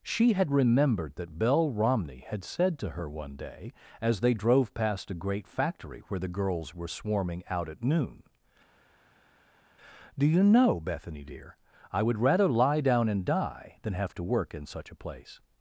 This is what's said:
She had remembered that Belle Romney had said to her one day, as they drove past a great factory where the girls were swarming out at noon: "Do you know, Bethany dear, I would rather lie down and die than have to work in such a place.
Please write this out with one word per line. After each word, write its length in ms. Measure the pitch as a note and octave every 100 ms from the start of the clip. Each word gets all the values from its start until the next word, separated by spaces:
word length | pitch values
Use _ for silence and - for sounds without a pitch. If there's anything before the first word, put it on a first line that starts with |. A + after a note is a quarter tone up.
She 300 | - - A#3+
had 160 | F#3+ E3+
remembered 640 | C#3 B2+ B2 D3 G2 D#2
that 220 | - F2 D#2+
Belle 320 | A2 D3+ D#3+
Romney 560 | G#2 A2 B2+ D2+ B1+ -
had 160 | G#2
said 360 | - - F#3 D#3+
to 120 | G2
her 180 | D2+ D#2
one 260 | D2+ D2
day, 360 | C#2 D2 A#1+ G#2 - - -
as 200 | A#2 G#2
they 120 | B2
drove 400 | A2+ G#2+ C3+ B2
past 380 | - A2 G2 -
a 100 | F2
great 260 | F#2+ G2 -
factory 520 | - D3+ - D2+ A#1+ -
where 120 | F#2+
the 80 | F2+
girls 460 | F2+ G2 F2 D2+
were 140 | E2+ E2+
swarming 560 | - G#2+ G#2 F2+ F2 -
out 200 | F2+ E2
at 140 | D#2
noon: 400 | A#2+ E3 A2+ A#1 - _ _ _ _ _ _ _ _ _ _ _ _ _ _ _ - - - -
"Do 80 | D3
you 160 | E3
know, 360 | G3+ A3+ B3 F#2
Bethany 440 | D#2+ E2+ - D2+
dear, 340 | C#2+ - - - _ _ -
I 120 | F#2+
would 160 | A2 G#2+
rather 300 | B2 F3+ F#3+
lie 320 | A#2 C3 D3+
down 280 | C3+ A#2+ A2+
and 160 | G2+
die 540 | F#2 F3 G2+ - - -
than 140 | G#2+
have 180 | F#2 G2
to 100 | -
work 300 | F2+ A#2 F2
in 140 | D#2+ D2
such 240 | - -
a 80 | -
place. 420 | F2 C2+ - - _ _